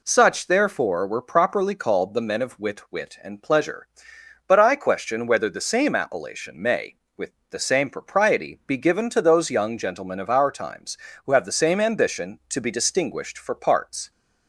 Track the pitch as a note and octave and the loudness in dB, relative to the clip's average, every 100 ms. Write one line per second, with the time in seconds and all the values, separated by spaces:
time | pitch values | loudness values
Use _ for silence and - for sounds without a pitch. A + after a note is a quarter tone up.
0 | - - G#3 - - F#3 G3+ - A2+ F2 | 2 4 4 2 0 2 2 0 -2 0
1 | G2 A2+ - E3+ F3+ G#3 G3 G3 A#2+ F#2+ | -2 -6 0 2 2 0 -4 -4 0 0
2 | F#2+ A2 A2+ G#2+ B2 - G#2 G2+ - E2+ | 0 -2 -4 -4 -4 -4 -6 -6 -10 -10
3 | D2+ - - G2+ - D#3 - - - _ | -10 -14 -16 -16 0 0 0 -12 -18 _
4 | - - - - _ G3 A3 C#4 - G2 | -20 -20 -20 -20 _ 6 6 4 0 0
5 | - A2+ A#2+ A2+ G#2 G2 - A3+ C#4+ A2+ | -2 -6 2 2 2 -2 -2 0 0 0
6 | E2+ F2 C2+ - - C2+ A2 E2 G1+ _ | -4 -8 -10 -12 -16 -4 -2 -2 -4 _
7 | _ - F2+ _ _ G2 - C3+ C#3 - | _ -12 -12 _ _ -8 0 0 0 -6
8 | - G3 G#3 C#3 C#2+ D2+ - C3+ D3+ F3 | -2 2 2 2 -2 -14 -6 0 0 0
9 | A#3 A#3 E3 E3 D#3+ A#2 G#2+ A#2 G2 F#2 | -2 2 4 4 4 -2 -2 -4 -6 -6
10 | F#2+ F#2 F#2+ B2+ C#3+ - C#2+ G1+ - - | -8 -8 0 2 2 -2 -12 -12 -16 -16
11 | - - - C3 F#2+ - D#3+ F#3+ A3 G3 | -16 -16 2 2 2 0 2 2 0 2
12 | A2+ - F2+ G#2+ _ C#3 A#2+ A2 - - | 0 0 -10 -12 _ -6 -4 -2 -2 -2
13 | C3+ D#2+ - - - B2 - F#2 - - | -2 -6 -10 -12 -10 -4 2 0 0 -14
14 | - _ _ _ | -14 _ _ _